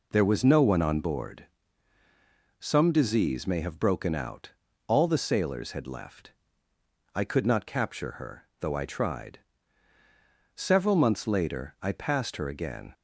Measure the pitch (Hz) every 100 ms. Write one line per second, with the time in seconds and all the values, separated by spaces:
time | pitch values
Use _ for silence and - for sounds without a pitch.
0 | _ 107 98 107 127 156 123 90 80 78
1 | 85 69 53 52 - _ _ _ _ _
2 | _ _ _ _ _ _ - 151 170 156
3 | 113 110 82 64 95 87 82 80 107 92
4 | 90 80 60 52 - _ _ _ - 117
5 | 165 160 - 113 78 64 57 76 67 64
6 | 50 - - _ _ _ _ _ _ _
7 | _ - 101 135 107 110 - 139 110 -
8 | 67 - 58 - _ _ 82 71 71 -
9 | 107 62 53 - _ _ _ _ _ _
10 | _ _ _ _ _ - - 185 196 190
11 | 123 107 - 101 82 67 71 _ 95 -
12 | - 143 120 - 71 71 80 55 52 -